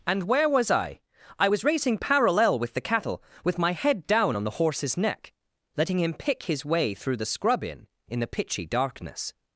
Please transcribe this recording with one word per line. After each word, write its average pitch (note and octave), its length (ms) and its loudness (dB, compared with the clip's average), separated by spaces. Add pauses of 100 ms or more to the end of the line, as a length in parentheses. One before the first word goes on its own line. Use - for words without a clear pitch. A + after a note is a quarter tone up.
"And F#3+ 180 -2
where C4+ 260 2
was B3+ 220 2
I? F#2+ 280 0 (380)
I G3 120 2
was G3+ 180 0
racing C4+ 340 2
parallel G#3+ 600 4
with A#2+ 140 -2
the - 80 -2
cattle, C#3 420 -2 (200)
with F3 160 0
my F3 140 2
head A#3+ 340 0
down G3+ 300 2
on G#2 80 0
the G#2+ 160 -4
horse's D3+ 380 0
neck, F#3+ 360 -4 (420)
letting F3+ 240 0
him E3 140 0
pick - 300 -4
his D3 220 -2
way D3 300 0
through C3 220 -2
the G#2+ 80 -4
scrub G#3 380 -2
in D2+ 240 -8 (200)
in A#2+ 120 -4
the A#2 80 -2
pitchy - 380 -6
darkness. A#2+ 680 -6 (240)